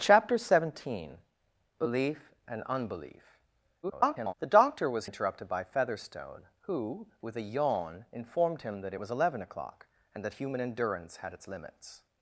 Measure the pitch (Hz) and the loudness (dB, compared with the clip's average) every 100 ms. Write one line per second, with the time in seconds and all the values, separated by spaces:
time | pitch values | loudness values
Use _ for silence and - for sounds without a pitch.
0 | - 208 220 233 - 170 160 - 143 107 | 10 8 8 -2 6 4 4 -6 -6 -6
1 | 76 - _ _ _ _ _ _ 120 123 | -6 -14 _ _ _ _ _ _ 0 2
2 | 139 151 - _ - 113 - 131 113 90 | 0 -2 -12 _ -10 -8 -2 -2 -2 -6
3 | 71 - - - _ _ _ _ 370 - | -8 -16 -20 -20 _ _ _ _ -8 0
4 | 277 302 214 185 151 208 269 - 151 117 | 0 2 -6 -4 8 8 8 4 0 0
5 | 101 - 98 - 98 92 92 135 123 104 | -4 -2 -2 -2 -4 -4 -2 0 0 -2
6 | - 80 69 69 - _ - 165 107 196 | -8 -12 -14 -16 -20 _ -6 -4 -4 -8
7 | 226 _ 113 113 104 123 147 104 82 87 | -14 _ -8 -8 -6 0 2 0 -2 -10
8 | 117 120 117 170 170 160 117 101 95 95 | -12 -12 -6 0 0 0 -6 -6 -6 -8
9 | 101 123 170 127 90 - 67 - - _ | -6 0 0 0 -10 -10 -12 -14 -20 _
10 | _ 104 104 - 135 127 123 117 113 92 | _ -8 -8 -6 -6 -4 -4 -2 -2 -2
11 | 85 - 92 87 - 92 76 _ - - | -8 -12 -12 -12 -12 -12 -12 _ -20 -20
12 | _ _ | _ _